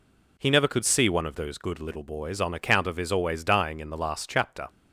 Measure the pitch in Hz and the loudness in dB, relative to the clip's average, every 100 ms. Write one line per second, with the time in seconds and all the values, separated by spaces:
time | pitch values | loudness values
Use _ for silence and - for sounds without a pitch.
0 | _ _ _ _ 139 143 139 127 - - | _ _ _ _ 4 4 4 2 2 4
1 | 113 85 80 71 73 71 92 78 78 78 | 4 4 -2 -4 -8 -6 -6 -6 -6 -8
2 | 73 76 76 98 87 85 - 104 90 85 | -8 -8 -6 -2 -2 -2 2 2 2 -4
3 | 87 98 87 82 85 101 80 78 78 80 | -2 0 0 -2 2 2 2 -6 -8 -4
4 | 80 76 - 131 - - 65 _ _ | -4 -4 -2 -2 -2 -6 -12 _ _